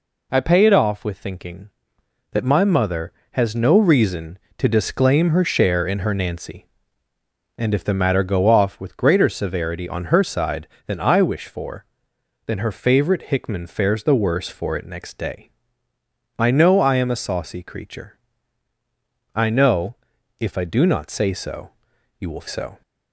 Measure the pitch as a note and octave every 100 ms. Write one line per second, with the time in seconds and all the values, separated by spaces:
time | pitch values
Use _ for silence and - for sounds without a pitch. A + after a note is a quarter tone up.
0 | _ _ _ C3 - F3 G#3+ F#3 G#2+ G#2
1 | G#2+ F#2+ G2+ F#2+ F2+ F2+ G#2 _ _ _
2 | _ _ _ - B2+ D3 G3+ D#3 G#2 E2+
3 | D#2+ _ _ - A2+ A2+ A#2+ G3 G3 C#3
4 | G#2 F2 E2 F2+ _ - A#2+ G#2+ - -
5 | C3 C#3+ E3+ D#3+ F3 - G2 F2 F2 G2+
6 | G#2 G2 F#2 F2 - F2 _ _ _ _
7 | _ _ _ _ _ - A2+ G2+ - F#2+
8 | F#2 F#2 F#2+ F#2+ G2+ A2 G2 - F#2 -
9 | B2+ G3 D3 - G2 F2+ E2 E2+ F2 F2
10 | F2 F3+ F#3+ - D#2+ D2+ - _ - F2+
11 | F#2+ F3+ E3 D#2+ - - D#2 - _ _
12 | _ _ _ _ - G#2 G#2+ - B2+ C3
13 | D3 F#3 - C3+ - F#2 F2 - G2 G#2+
14 | - C3 G2 E2 - - D#2+ D#2 E2 F2
15 | - - D#2 - _ _ _ _ _ _
16 | _ _ _ - A#2 C3+ E3+ F#3+ C3+ C3
17 | B2+ A#2+ - F2+ E2 F2+ - F2+ E2+ -
18 | - _ _ _ _ _ _ _ _ _
19 | _ _ _ G#2+ A2 A#2 C3+ F2+ F#2 -
20 | _ _ _ _ G#2+ - F2 A2+ F3+ G#2
21 | - - G2+ F2+ - - F2+ _ _ _
22 | _ _ F2+ D2 - - B1 G2 _ _
23 | _